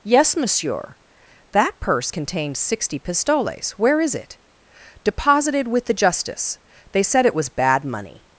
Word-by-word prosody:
"Yes, 250 +8 +5
monsieur." 260 - -1 0.5
"That - - +2
purse - - -1
contained 155 -4 -5
sixty 155 - -1
pistoles; 220 - -1
where 255 +9 +2
is 320 -2 0
it?" - - -11 0.7
"Deposited 285 -2 +2
with 245 +1 -1
the 230 - +1
justice; 200 - 0 0.3
they 195 - +3
said 255 +6 +3
it - - +4
was 155 -4 -2
bad 130 +3 +2
money." 110 -7 -10
220 Hz, 145 wpm, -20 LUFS, -, 0.7 s, Yes